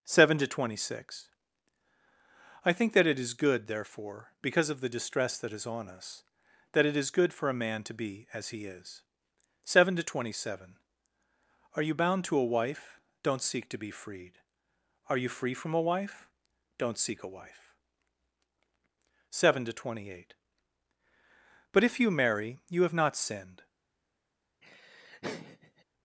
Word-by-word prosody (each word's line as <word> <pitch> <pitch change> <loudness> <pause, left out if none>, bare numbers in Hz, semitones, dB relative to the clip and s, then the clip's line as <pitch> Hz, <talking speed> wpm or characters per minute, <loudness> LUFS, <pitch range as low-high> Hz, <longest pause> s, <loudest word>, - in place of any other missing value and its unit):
Seven 160 -1 +8
to 140 - +2
twenty 115 -7 -4
six - - -14 1.4
I 175 - +6
think 225 +4 0
that 185 -4 +8
it 150 -4 +3
is 120 -1 -3
good 125 -4 +1
therefore, 105 0 -9
because 155 +4 +2
of 145 -3 -5
the 130 - -2
distress 120 +1 -2
that 120 -3 -8
is 105 +2 -7
on 115 -2 -7
us, 95 0 -14 0.5
that 150 - +6
it 150 0 +1
is 135 -2 0
good 175 +1 +3
for 145 - -2
a 130 -2 -3
man 110 -2 -3
to 110 - -10
be 110 -1 -9
as 110 -3 -7
he 110 -4 -10
is. 95 -2 -15 0.6
Seven 180 +1 +7
to 170 - -1
twenty 115 -8 -5
seven 95 -1 -9 1.0
Are 150 - 0
you 155 0 -1
bound 180 +3 +1
to 160 - 0
a 130 - +3
wife? 120 +4 -3 0.2
Don't 135 -4 0
seek 125 -4 -2
to - - -7
be 105 -1 -10
freed. 90 -4 -15 0.7
Are 135 - +1
you 125 0 -2
free 125 0 -4
from 160 +5 -7
a 165 - +3
wife? 180 +4 -3 0.5
Don't - - -3
seek - - -1
a - - -9
wife. - - -20 1.6
Seven 135 -4 +4
to 115 - -6
twenty 115 -5 -9
eight 90 -2 -16 1.4
But 195 - +7
if 240 +1 +3
you 235 -3 +5
marry, 120 - +1
you 175 0 +1
have 170 -1 +1
not 155 -4 +2
sinned. 95 -4 -5
125 Hz, 155 wpm, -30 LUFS, 110-155 Hz, 1.6 s, Seven